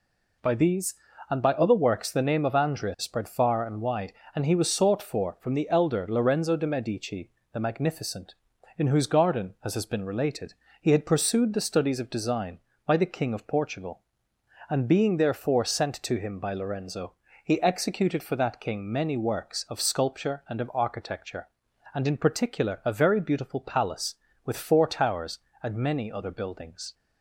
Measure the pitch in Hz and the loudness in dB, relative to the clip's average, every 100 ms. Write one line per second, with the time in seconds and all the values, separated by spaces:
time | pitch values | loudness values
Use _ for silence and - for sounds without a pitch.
0 | _ _ _ _ 123 120 165 185 185 - | _ _ _ _ 0 4 4 4 -4 -10
1 | _ - - 135 131 - 175 233 131 104 | _ -20 -4 2 2 4 4 6 6 2
2 | - 139 131 156 143 135 147 135 104 - | 0 0 2 2 4 2 2 0 -4 -4
3 | - 117 104 - 120 113 113 107 120 117 | -6 -6 -6 0 2 2 -2 -4 -2 -2
4 | 95 _ - 151 143 175 160 - 196 202 | -6 _ -10 -4 2 2 2 2 2 2
5 | - 110 92 - 127 135 151 170 170 113 | -2 -2 -2 -4 -4 -2 2 2 2 0
6 | 92 113 120 147 160 160 156 143 113 98 | 0 2 2 2 0 0 0 -2 -2 -6
7 | - 95 85 _ _ 117 113 117 151 - | -6 -8 -10 _ _ -4 -4 -2 -4 -2
8 | - 101 92 - _ _ - - 143 147 | -10 -10 -14 -20 _ _ -18 -2 2 2
9 | 135 151 175 131 95 - 107 107 107 113 | 4 4 4 2 -4 -8 -6 -4 -4 -4
10 | 95 104 147 - 87 _ _ _ 160 147 | -4 -2 -2 -4 -14 _ _ _ 4 4
11 | - 156 - 226 240 208 - 160 139 127 | 4 0 2 2 2 0 0 2 2 0
12 | 117 120 110 120 92 87 _ _ - 160 | -2 -4 -2 -2 -4 -10 _ _ 0 2
13 | 185 - 135 107 - 147 147 - 92 85 | 2 -2 -2 -2 -2 -2 -2 -6 -10 -12
14 | _ _ _ _ _ - - 143 123 185 | _ _ _ _ _ -20 -4 -2 4 4
15 | 214 170 151 131 - 127 117 - 147 131 | 4 4 2 2 2 2 2 -2 -2 -4
16 | - 117 104 98 101 98 95 98 92 98 | -4 -4 -4 -6 -6 -4 -6 -6 -8 -10
17 | 90 _ _ - - 160 175 180 - - | -10 _ _ -16 -2 2 2 0 -6 0
18 | 190 160 - 127 123 - - 104 101 123 | 0 0 -4 -2 -2 -2 -6 -6 -4 -2
19 | 156 131 113 98 - - - 110 - - | -2 -2 0 -2 -6 -10 -10 -4 -2 0
20 | 131 - 143 143 - 117 123 131 117 - | 0 0 -6 -6 -8 -6 -4 -2 -2 -4
21 | - 101 - 92 - _ _ _ - 143 | -8 -10 -8 -12 -12 _ _ _ -10 -2
22 | 135 147 151 - 240 - 113 92 120 107 | -2 2 0 2 -4 0 0 0 -4 2
23 | 160 214 151 143 131 135 - 131 101 78 | 4 4 0 -2 -2 -8 -2 -2 -2 -4
24 | - - _ _ - - - 160 156 - | -8 -10 _ _ -8 -8 2 4 4 2
25 | 127 90 82 - _ _ 123 107 135 151 | 0 0 -8 -12 _ _ -8 -2 -2 -2
26 | 110 101 92 87 95 90 82 87 - _ | -4 -6 -8 -6 -8 -8 -16 -14 -16 _
27 | _ _ | _ _